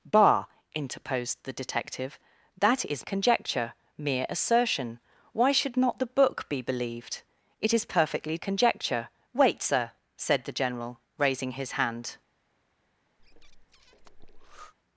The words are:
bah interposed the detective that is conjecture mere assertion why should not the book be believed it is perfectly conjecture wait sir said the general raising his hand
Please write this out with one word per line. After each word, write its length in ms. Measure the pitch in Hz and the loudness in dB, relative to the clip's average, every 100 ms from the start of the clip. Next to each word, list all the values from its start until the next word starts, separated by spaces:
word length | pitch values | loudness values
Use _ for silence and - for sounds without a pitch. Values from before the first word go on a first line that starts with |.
bah 420 | 143 214 185 107 95 _ _ | 4 6 8 6 0 _ _
interposed 680 | 151 139 - - 127 123 - | -8 -6 -8 -4 -4 -2 -8
the 100 | - | -8
detective 640 | 127 127 - - - 131 - _ _ _ - | -8 -4 -4 -4 -8 -8 -8 _ _ _ 2
that 260 | 208 254 | 2 2
is 200 | - 143 | -2 -6
conjecture 760 | - 196 190 - - 131 117 - _ - | -4 0 2 2 0 -4 -4 -8 _ -6
mere 300 | 147 127 131 | -2 -2 -2
assertion 720 | - - 233 240 - 123 117 _ _ _ | -4 2 2 2 -2 -4 -8 _ _ _
why 220 | 202 254 | 0 2
should 240 | 277 269 254 | 2 0 0
not 240 | 254 - | 0 0
the 60 | 247 | -2
book 420 | - 269 - - | 4 2 2 -6
be 120 | 135 | -6
believed 640 | 123 127 120 117 - - _ _ _ _ | -4 -2 -4 -6 -10 -12 _ _ _ _
it 120 | 220 | 0
is 120 | 226 | 0
perfectly 520 | - 180 156 - 156 165 | 2 2 2 0 -4 -6
conjecture 760 | - 196 240 - - 120 117 _ _ | -4 2 2 0 -4 -4 -4 _ _
wait 260 | 240 254 - | 2 2 2
sir 300 | - 135 117 _ _ _ | 0 0 0 _ _ _
said 280 | - 139 | 0 0
the 80 | 135 | 0
general 460 | 131 131 123 120 120 _ - | -2 -2 -2 -8 -10 _ 0
raising 320 | 139 135 131 | 0 2 -4
his 220 | 120 135 | -6 -6
hand 440 | - 123 117 120 - _ _ _ _ _ _ _ _ _ _ - - - - - _ _ _ - - - - - - - _ _ | -2 -2 -4 -10 -14 _ _ _ _ _ _ _ _ _ _ -20 -20 -20 -20 -20 _ _ _ -20 -18 -16 -16 -18 -20 -20 _ _